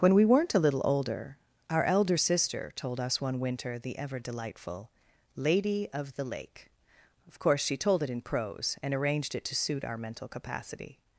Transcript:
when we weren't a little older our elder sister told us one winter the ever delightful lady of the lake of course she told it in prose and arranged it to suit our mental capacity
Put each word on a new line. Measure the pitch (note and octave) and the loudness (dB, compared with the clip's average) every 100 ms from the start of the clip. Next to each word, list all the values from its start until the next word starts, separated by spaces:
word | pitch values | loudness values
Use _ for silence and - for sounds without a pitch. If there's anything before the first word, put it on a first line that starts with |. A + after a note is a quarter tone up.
when | F#3 | 8
we | F#3+ | 8
weren't | G#3+ C4 E4 | 8 6 6
a | F#3+ | 4
little | D#3 C3+ | 4 4
older | - C#3 C3+ G2+ A2+ C#3 _ _ - | 2 0 0 -6 -8 -16 _ _ -2
our | D#3+ | 0
elder | - F#3+ F#3+ E3+ | 2 2 4 2
sister | - F3 - A2+ - | 2 2 0 -4 -8
told | - C3 B2 | -8 -6 -4
us | B2+ - | -2 -2
one | C3+ C3 | -2 -2
winter | B2+ B2 B2 A#2+ | -2 -4 -6 -8
the | B2+ - | -8 -8
ever | C#3 C3 | -6 -6
delightful | A#2+ A#2 A2+ - - F2+ A2 _ _ _ _ - | -8 -8 -8 -8 -10 -10 -12 _ _ _ _ -4
lady | C#3 F#3 G3+ G3+ G3+ | 2 2 2 -2 -4
of | D3 C#3 | -6 -8
the | - | -8
lake | C3 F2 C2 - - _ _ _ _ _ - | -6 -6 -10 -20 -20 _ _ _ _ _ -20
of | - | -2
course | F3 C#3+ | 0 2
she | - C3+ | 0 0
told | G#3 F#3 | 2 2
it | C#3 | 2
in | A#2+ | -4
prose | - C3+ G#2+ - - - | -2 -2 -2 -4 -6 -4
and | C#3 | -2
arranged | C3+ C#3+ D3 C#3 B2 | 0 0 0 -2 -6
it | |
to | - | -4
suit | B2+ - C#3+ | -4 -2 -2
our | A#2+ A2+ | -4 -6
mental | A2+ A2+ G#2+ | -8 -8 -10
capacity | B2 B2+ B2+ - - G2+ C3+ _ | -10 -6 -6 -8 -10 -12 -16 _